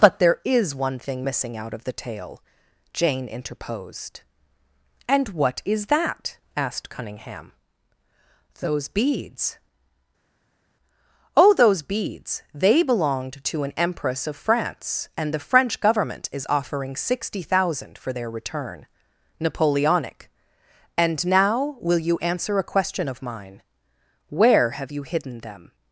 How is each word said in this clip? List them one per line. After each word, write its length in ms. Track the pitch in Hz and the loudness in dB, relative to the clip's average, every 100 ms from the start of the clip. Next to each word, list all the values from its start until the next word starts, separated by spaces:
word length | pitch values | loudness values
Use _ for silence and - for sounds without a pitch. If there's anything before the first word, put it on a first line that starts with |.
"But 160 | 190 - | 8 8
there 240 | 175 170 | 4 4
is 300 | 247 254 180 | 2 2 2
one 240 | 139 135 127 | 0 -2 -2
thing 300 | - 127 131 | -6 -4 -2
missing 320 | - 120 113 | -2 -4 -6
out 160 | 110 | -8
of 100 | 113 | -6
the 80 | - | -6
tale," 500 | - 127 107 87 67 _ _ _ _ _ | -6 -8 -8 -10 -14 _ _ _ _ _
Jane 340 | - 165 131 127 | 0 0 0 -6
interposed. 920 | 123 - 117 - 113 92 - - - _ _ _ _ _ _ _ _ - | -10 -10 -12 -8 -8 -8 -12 -14 -16 _ _ _ _ _ _ _ _ 0
"And 180 | 277 233 | 0 0
what 340 | 175 131 - - | 0 0 0 -2
is 220 | 214 202 | -2 2
that?" 500 | 302 330 - - - _ - | 0 0 -4 -12 -14 _ -4
asked 320 | 131 - - | -4 -6 -12
Cunningham. 640 | - 113 104 - 92 78 _ _ _ _ _ _ _ _ _ _ - | -10 -10 -10 -12 -14 -16 _ _ _ _ _ _ _ _ _ _ -8
"Those 280 | 160 151 143 | -2 -2 -2
beads." 720 | 208 262 226 87 - - - _ _ _ _ _ _ _ _ _ _ _ _ _ _ _ _ _ - | 0 0 0 -6 -6 -8 -8 _ _ _ _ _ _ _ _ _ _ _ _ _ _ _ _ _ 6
"Oh, 160 | 392 | 6
those 300 | 339 233 185 | 8 4 4
beads! 600 | 147 208 170 85 - - _ | -2 -4 -2 -6 -8 -10 _
They 300 | 143 190 285 | 2 4 6
belonged 580 | 294 226 151 135 131 135 | 4 2 2 0 -4 -8
to 220 | - 151 | -6 -4
an 80 | 139 | -4
empress 560 | - 175 175 139 131 - | -2 -2 0 -4 -2 -6
of 80 | - | -6
France, 720 | - 233 117 - - - - - | 0 0 0 -8 -8 -6 -6 -4
and 180 | 151 | -4
the 120 | 147 - | -4 2
French 360 | 254 254 - | 2 2 0
Government 480 | 208 220 147 67 - | 2 2 -2 -6 -8
is 160 | 139 - | -8 -2
offering 440 | 143 135 139 135 | -2 -2 -6 -6
sixty 480 | 135 - 254 - 196 | -6 -2 -2 -4 -8
thousand 540 | 160 185 180 151 95 85 | 0 0 0 -2 -8 -10
for 160 | - | -8
their 180 | 127 117 | -6 -6
return. 560 | 113 - 156 123 85 - _ _ _ _ _ | -6 -6 -8 -8 -10 -16 _ _ _ _ _
Napoleonic. 920 | 160 - 156 143 143 175 120 _ - _ _ _ _ _ _ | -4 2 2 4 4 2 0 _ -20 _ _ _ _ _ _
And 320 | - 170 156 175 | -2 0 0 2
now 520 | 185 196 233 294 262 | 4 4 0 -2 -4
will 200 | 170 175 | 0 0
you 180 | 160 170 | 2 0
answer 400 | 170 175 - 202 | -2 -4 -2 -2
a 160 | - | 0
question 340 | 196 180 - 147 | -2 0 -4 -4
of 140 | 123 | -4
mine? 400 | 127 113 98 98 _ _ _ _ _ _ _ | -8 -10 -12 -16 _ _ _ _ _ _ _
Where 440 | 151 233 202 120 | 2 6 6 2
have 200 | 123 135 | -2 -8
you 140 | 147 | -8
hidden 380 | 139 165 135 120 | -4 -4 -4 -10
them?" 280 | 110 98 85 _ _ | -12 -14 -20 _ _